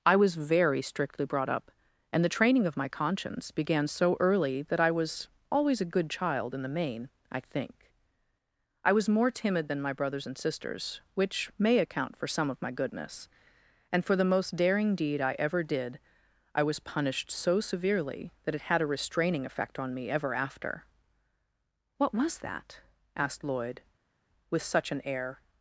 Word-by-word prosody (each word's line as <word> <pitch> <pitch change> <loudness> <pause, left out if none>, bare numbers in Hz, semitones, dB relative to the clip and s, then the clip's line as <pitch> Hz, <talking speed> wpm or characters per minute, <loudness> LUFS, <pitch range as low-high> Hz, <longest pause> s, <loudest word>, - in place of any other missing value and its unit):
"I 170 - +9
was 195 -3 +6
very 160 -1 +4
strictly 145 +1 -3
brought 135 -1 -1
up, - - -3 0.4
and 165 +2 +4
the - - +3
training 235 +5 +6
of 165 -5 -2
my 135 0 -1
conscience 160 +7 -3
began 155 -2 +1
so 175 +4 +3
early 170 -8 +3
that 165 - -1
I 165 0 +6
was 165 -1 -2 0.2
always 280 -4 +3
a 175 -3 -2
good 175 -4 +1
child 150 -7 -2
in 135 - -5
the 130 - -4
main, 135 -6 -3 0.2
I - - -3
think. - - -8 0.9
I 185 - +6
was 215 -1 +4
more 220 +4 +5
timid 190 -10 -1
than 145 -2 -3
my 140 0 -1
brothers 140 0 -3
and 130 - -9
sisters, 160 -1 -4
which 195 0 0
may 230 +4 +6
account - - -1
for - - -5
some - - +1
of - - -6
my - - -4
goodness, - - -5 0.6
and 180 0 +2
for 200 - +4
the 190 0 +4
most 185 0 +2
daring 195 +4 +4
deed 150 -4 -1
I 130 -1 +1
ever 160 +4 +1
did, 135 -3 -3 0.6
I 150 - +4
was 150 +1 0
punished 140 -5 -2
so 180 +2 +2
severely 190 -2 -1
that 155 - -2
it 150 - -6
had 170 +2 +2
a 160 - +2
restraining 150 +1 0
effect - - -6
on 130 -1 -4
me 130 -1 -6
ever 140 -2 0
after." 135 +3 -4 1.1
"What 280 -3 +2
was 300 +11 +1
that?" - - -10 0.4
asked 145 0 -1
Lloyd, 125 -4 -4 0.7
with 165 -2 0
such 170 -4 +1
an 140 -2 -3
air 130 -1 -5
160 Hz, 180 wpm, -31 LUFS, 140-185 Hz, 1.1 s, I